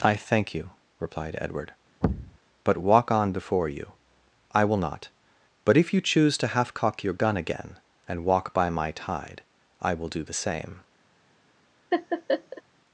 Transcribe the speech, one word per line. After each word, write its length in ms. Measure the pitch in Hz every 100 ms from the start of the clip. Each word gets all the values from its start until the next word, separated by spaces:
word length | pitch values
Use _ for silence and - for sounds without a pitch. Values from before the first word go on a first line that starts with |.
"I 120 | 110
thank 380 | 107 - 110 101
you," 160 | 78 87 - _ _
replied 380 | 85 - 80 -
Edward, 340 | - 78 80 - _ _ - - - - _ _
"but 140 | - 98
walk 320 | 92 110 120
on 220 | 110 101
before 360 | 92 - 92 80
you 240 | 71 - - _ _ _ _ _
I 120 | 107
will 120 | 104 104
not: 320 | 80 - - _ _ _ _ _
but 120 | - 127
if 160 | 175
you 80 | 190
choose 360 | - 165 151 -
to 80 | 117
half 260 | 123 120
cock 300 | - 110 -
your 100 | 101
gun 240 | 85 110 101
again, 420 | 82 80 82 85 _ _ -
and 180 | 87
walk 280 | 87 92 -
by 160 | 92 87
my 220 | 82 78
tide, 500 | - - 80 - - _ _ _ _
I 120 | 92
will 140 | 85 82
do 140 | 82
the 100 | 80
same. 520 | 85 104 80 82 90 _ _ _ _ _ _ _ _ _ _ _ 349 - - - 269 _ - _ _ _